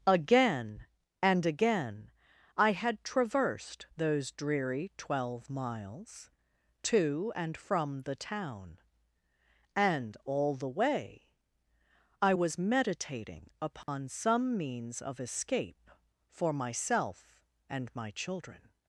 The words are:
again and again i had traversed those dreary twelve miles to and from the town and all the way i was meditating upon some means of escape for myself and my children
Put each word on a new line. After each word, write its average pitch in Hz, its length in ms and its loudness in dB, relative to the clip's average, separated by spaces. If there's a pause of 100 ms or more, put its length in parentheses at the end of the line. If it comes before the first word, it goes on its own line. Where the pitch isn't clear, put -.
again 160 800 4 (340)
and 185 240 4
again 147 640 0 (480)
i 214 140 6
had 214 320 -2
traversed 233 840 0 (120)
those 151 340 0
dreary 143 680 -2
twelve 123 540 -4
miles 123 800 -8 (520)
to 175 520 2
and 165 220 -4
from 143 460 -2
the 139 120 -4
town 110 640 -8 (960)
and 151 500 2
all 143 300 2
the 131 140 -4
way 165 640 -2 (920)
i 196 100 6
was 175 280 2
meditating 151 880 -2 (120)
upon 139 500 -6
some 240 460 0
means 123 460 -4
of 139 180 -8
escape - 720 -6 (380)
for 165 240 0
myself 131 920 -4 (260)
and 131 260 -6
my 110 160 -6
children - 640 -10 (160)